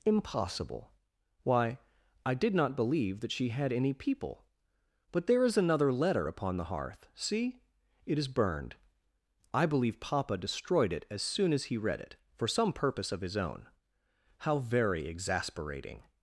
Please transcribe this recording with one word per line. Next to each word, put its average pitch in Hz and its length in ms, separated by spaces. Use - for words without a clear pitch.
"Impossible! 110 840
Why, 120 360
I 127 80
did 202 220
not 139 200
believe 113 460
that 113 100
she 123 180
had 127 220
any 127 220
people. - 520
But 175 160
there 247 160
is 233 140
another 160 340
letter 127 380
upon 92 300
the 87 80
hearth. 73 500
See! 240 460
it 151 140
is 143 80
burned. 85 500
I 156 140
believe 123 340
papa 139 360
destroyed 98 560
it 80 160
as 104 140
soon 185 300
as 139 120
he 120 120
read 101 240
it, - 160
for 117 100
some 220 260
purpose - 380
of 90 100
his 95 160
own. 82 300
How 147 200
very 113 480
exasperating!" 82 960